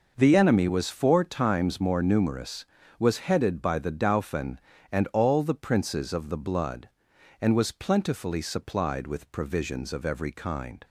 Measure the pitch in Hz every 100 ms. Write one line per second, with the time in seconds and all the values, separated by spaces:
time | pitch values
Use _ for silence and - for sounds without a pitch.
0 | _ - 135 180 196 107 90 92 87 -
1 | 131 170 175 - 117 92 90 - 92 90
2 | 87 107 87 65 - - - _ - _
3 | 117 - - 185 113 85 90 82 82 78
4 | 107 104 - 76 67 64 _ - _ 98
5 | 101 110 120 147 151 135 - 117 - 80
6 | 67 85 76 80 71 90 73 62 - _
7 | _ _ - _ 113 113 113 - - 202
8 | 190 135 92 85 - 92 - 101 82 67
9 | 67 73 - - 71 85 71 65 69 73
10 | 78 73 76 - 90 73 64 98 -